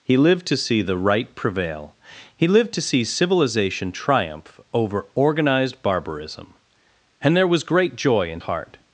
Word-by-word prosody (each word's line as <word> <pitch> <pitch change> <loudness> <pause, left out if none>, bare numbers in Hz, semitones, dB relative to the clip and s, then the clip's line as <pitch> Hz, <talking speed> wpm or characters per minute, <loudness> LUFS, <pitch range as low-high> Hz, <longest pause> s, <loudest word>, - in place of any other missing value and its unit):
He 130 - +3
lived 180 +6 +4
to 145 - +1
see 120 -4 +1
the 95 -1 -3
right 100 +6 0
prevail; 80 -5 -5 0.4
he 165 - +2
lived 220 +4 +4
to 175 - -3
see 150 -6 +1
civilization 115 - 0
triumph 80 -3 -2
over 105 -4 -2
organized 135 -3 +1
barbarism; 80 -5 -5 0.7
and 155 +5 +3
there 185 - +5
was 170 -4 +2
great 175 -4 +1
joy 85 -7 +1
in 80 +1 -11
heart. - - -7
125 Hz, 155 wpm, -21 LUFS, -, 0.7 s, there